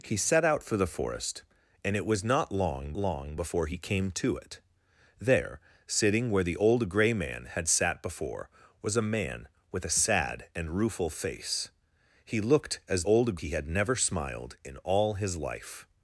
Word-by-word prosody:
He 110 - -2
set 160 - +5
out 155 -2 +3
for 110 - -2
the 95 -2 +2
forest, 80 - -5 0.4
and 100 +1 0
it 100 - -1
was 110 -3 +1
not 130 +5 +2
long 75 -8 -2
long 75 -7 -4
before 80 0 -2
he 90 +3 -6
came 95 +1 -2
to 90 - -1
it. - - -15 0.6
There, - - +2 0.3
sitting 110 +3 +3
where 95 -2 +3
the 85 -1 -2
old 115 0 +4
gray 110 +4 +4
man 60 - -5
had 85 +6 -5
sat 85 - +4
before, - - -7 0.3
was 110 +1 -1
a - - +5
man 100 - -3 0.2
with - - -5
a - - -6
sad - - +3
and 80 -2 -5
rueful 110 +6 -1
face. - - -3 0.6
He 110 - -2
looked 145 +8 +2
as 90 -2 0
old 115 0 +4
he 80 - -8
had 75 -2 -4
never 105 +10 +1
smiled 70 - -1
in - - -14
all 105 +3 +1
his 95 -3 -3
life. 75 - -8
95 Hz, 180 wpm, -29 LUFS, 80-110 Hz, 0.6 s, set